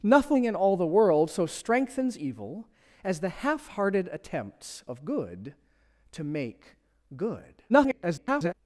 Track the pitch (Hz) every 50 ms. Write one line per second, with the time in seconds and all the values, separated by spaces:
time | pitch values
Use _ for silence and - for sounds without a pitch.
0 | - 208 262 285 277 285 302 262 247 233 208 170 190 196 196 180 180 160 165 214
1 | 220 190 156 151 160 160 - - 170 151 - - - - 233 254 269 254 - 269
2 | 262 254 214 - 151 135 113 110 104 104 151 214 220 _ _ _ _ _ _ _
3 | - 190 185 151 180 185 - - - 285 311 294 - - - - 202 202 196 196
4 | 180 175 - - - - - 147 104 98 - _ - - - - _ - 123 123
5 | 143 156 294 262 131 87 87 92 101 135 143 _ _ _ _ _ _ _ _ _
6 | _ _ - - 156 147 151 151 135 113 - _ - - _ _ _ _ _ _
7 | _ _ 139 131 180 233 165 90 - - - _ _ _ 233 285 277 269 - _
8 | - 175 165 - _ - - - 160 170 180 _ _